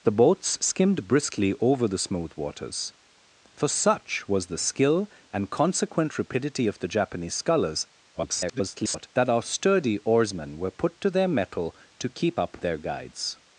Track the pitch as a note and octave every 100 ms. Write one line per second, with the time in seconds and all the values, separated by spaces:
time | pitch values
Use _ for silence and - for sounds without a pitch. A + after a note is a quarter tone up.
0 | - G#2 C3 F#3+ - - - - F#3+ F#3+
1 | F#2 C#3 - - G2 F#2+ A#2+ C3+ A#2 F#2+
2 | - F2+ E2 - D2 - A#1 - - _
3 | _ _ _ _ _ - D3 - G3+ A3
4 | - - - G2 F2+ E2 - - C#3 E3
5 | G#3 - _ G2 G2+ - D#3+ - G3+ -
6 | D#3 - G#2 B2+ C#3+ - A2 - F#2 G#2+
7 | G2 F#2 E2+ - - E3 E2+ D#2 - _
8 | _ - E2+ - F2+ - F#2+ - A2 -
9 | - - B2 A#2 - - G3 G3 C3+ G#2
10 | - A2+ A2 F#2 C#2+ D2+ F#2 - E3+ -
11 | G3+ F#3 F#3+ C3+ F#2 - E2 - - _
12 | C3 - E3+ - F2 - F2 D#2+ D#2 C#2
13 | B1 - - - _